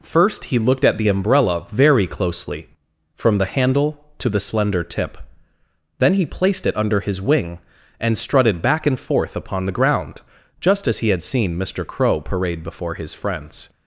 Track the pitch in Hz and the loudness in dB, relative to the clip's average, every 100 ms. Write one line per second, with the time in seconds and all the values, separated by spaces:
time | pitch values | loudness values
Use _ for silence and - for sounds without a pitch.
0 | - 160 202 - - 123 113 135 123 104 | 0 2 2 0 -2 0 2 2 2 2
1 | 104 98 98 139 104 87 87 104 147 131 | 0 0 2 2 2 -2 -4 2 4 4
2 | 92 - 90 85 - 80 - _ _ _ | 2 0 -2 -2 -6 -8 -10 _ _ _
3 | _ _ 117 104 95 - 127 135 151 151 | _ _ 2 2 0 0 2 2 0 -4
4 | - - 123 98 - 110 104 92 82 - | -20 -6 -2 0 0 0 0 0 -2 -4
5 | 87 - - - _ _ _ _ _ _ | -4 -8 -16 -18 _ _ _ _ _ _
6 | 135 196 170 - 190 190 98 107 107 101 | 2 2 -2 0 0 0 -2 0 0 0
7 | 104 95 95 151 85 87 _ _ _ _ | 0 -4 0 0 0 -10 _ _ _ _
8 | 117 113 - 139 120 87 117 156 147 131 | -2 -2 2 4 4 2 0 0 0 -2
9 | - 139 82 - - 95 92 95 135 120 | 0 0 0 -6 -4 -4 -2 0 0 0
10 | 78 - _ _ _ _ 180 202 - 107 | -4 -14 _ _ _ _ 0 2 0 0
11 | 110 92 - 131 98 85 95 - 85 - | 0 0 0 0 0 -2 -4 -4 -8 0
12 | 127 80 - 92 92 82 82 - 85 82 | 0 2 0 -2 -2 -4 -8 -8 -8 -6
13 | 80 - 104 85 73 - - _ | -8 -6 -4 -6 -8 -12 -12 _